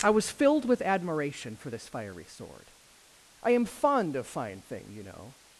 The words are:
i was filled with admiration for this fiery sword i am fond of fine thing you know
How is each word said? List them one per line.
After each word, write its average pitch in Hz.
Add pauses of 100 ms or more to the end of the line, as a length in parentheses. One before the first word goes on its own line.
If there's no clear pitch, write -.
i 208
was 214
filled 285
with 240
admiration 156
for 135
this 113
fiery 98
sword - (680)
i 233
am 240
fond 226
of 127
fine 104
thing 101
you 104
know 95 (240)